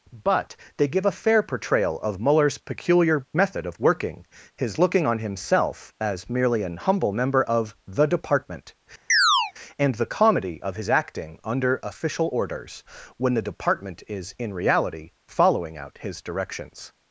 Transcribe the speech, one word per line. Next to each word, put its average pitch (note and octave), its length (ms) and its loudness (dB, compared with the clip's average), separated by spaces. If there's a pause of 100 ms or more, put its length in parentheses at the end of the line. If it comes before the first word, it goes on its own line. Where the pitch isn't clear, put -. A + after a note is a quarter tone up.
(240)
But F#3 320 0 (220)
they D3 100 4
give F3 180 -2
a - 60 4
fair A3 320 2
portrayal G#2 580 0
of G2+ 180 -4
Muller's D3 380 4
peculiar D#3+ 800 2
method D#3 320 0
of E2+ 120 -10
working, A2 460 0 (320)
his A2+ 220 -2
looking F3 260 4
on A#2 140 2
himself G2+ 800 0
as G2+ 260 -2
merely B2 360 0
an F2 140 -6
humble G2+ 360 0
member B2+ 300 0
of A2+ 320 -2 (100)
the A#2+ 220 2
Department, - 680 -2 (1040)
and C#3 160 2
the A2+ 100 0
comedy A2 580 0
of F#2+ 140 -6
his G#2 160 -6
acting F2+ 540 -2
under B2+ 400 0
"official D#3+ 460 -4
orders" E2+ 520 -4 (360)
when B2 160 2
the A2+ 80 0
Department G2 680 -4
is F#2+ 300 -8
in G#2+ 160 -6
reality F#2 560 0 (160)
following F#2+ 500 2
out C#2+ 220 -14
his F#2+ 240 -8
directions. - 680 -8 (200)